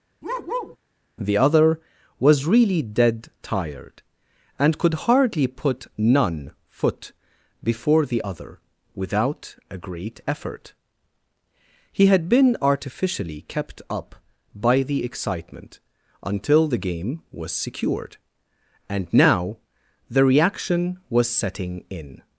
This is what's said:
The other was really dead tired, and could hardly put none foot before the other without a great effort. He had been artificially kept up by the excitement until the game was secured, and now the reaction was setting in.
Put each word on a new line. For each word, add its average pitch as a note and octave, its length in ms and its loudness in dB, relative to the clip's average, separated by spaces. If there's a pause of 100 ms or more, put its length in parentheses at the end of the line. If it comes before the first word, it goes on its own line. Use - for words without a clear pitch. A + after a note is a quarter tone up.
(1200)
The G2 180 0
other D#3 440 2 (380)
was C#3 280 4
really F#3+ 340 4
dead A#2 460 0 (160)
tired, D#2 580 -6 (560)
and D3+ 200 2
could D#3+ 320 -2
hardly A#3+ 380 2
put - 400 -4 (100)
none G#2+ 540 2 (180)
foot - 420 -4 (500)
before D3 440 0
the A#2+ 180 -2
other - 380 -10 (340)
without G#2 640 -2 (140)
a F#2+ 80 -8
great F2+ 500 -8
effort. - 460 -8 (1160)
He G3 140 4
had F3+ 240 2
been B3+ 320 4
artificially C#3 840 -2
kept - 420 -8
up - 260 -8 (380)
by B2 300 2
the C3+ 200 -2
excitement - 760 -8 (440)
until D3 440 2
the C#3+ 120 -2
game F#2 540 -4
was E2 220 -10
secured, - 640 -6 (720)
and G2 240 -2
now A2+ 460 4 (520)
the C3+ 140 4
reaction F3 760 2 (100)
was A#2+ 200 2
setting F2+ 600 -4
in. D2+ 360 -10 (140)